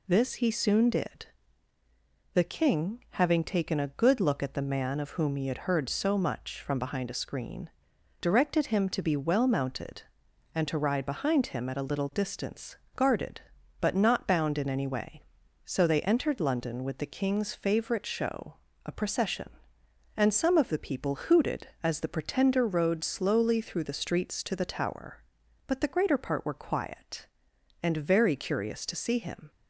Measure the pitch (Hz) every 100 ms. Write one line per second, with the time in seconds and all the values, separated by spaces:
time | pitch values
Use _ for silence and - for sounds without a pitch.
0 | - 180 254 - 233 - - 208 240 185
1 | - - - _ _ _ _ _ _ _
2 | _ _ _ 180 175 - 320 160 170 233
3 | - - 175 170 160 180 156 151 143 -
4 | 240 269 160 139 139 - 139 135 127 143
5 | 143 - 151 139 135 127 - 175 135 -
6 | 196 202 170 110 - - - 135 127 131
7 | 123 120 - 139 117 110 - _ _ _
8 | _ _ 175 208 294 311 - 214 190 -
9 | 160 143 139 196 254 185 131 - - -
10 | - _ _ _ _ 160 156 156 143 143
11 | 135 139 294 320 - 123 127 131 139 147
12 | 143 - 196 - 135 - - - _ -
13 | 269 240 - - - - - _ 165 190
14 | 214 247 - 175 156 147 139 135 139 127
15 | - - _ _ _ _ - - 170 156
16 | - 240 311 269 151 123 120 120 131 131
17 | 143 - 196 202 208 - 202 220 220 233
18 | - - 165 50 - - _ _ - -
19 | 208 - 208 - - - - _ _ _
20 | _ - 214 - 320 349 - 156 - 131
21 | 143 139 - 339 - - - _ 165 156
22 | - 165 - - 269 262 233 175 165 165
23 | - - 185 220 226 226 214 175 156 -
24 | - 175 - - - 185 180 - 123 -
25 | - - _ _ _ _ - 262 285 359
26 | 381 285 - 156 - 139 - 135 95 -
27 | _ - - _ _ _ _ _ 175 156
28 | 147 190 226 135 - 131 107 - - 165
29 | - 240 170 - 147 _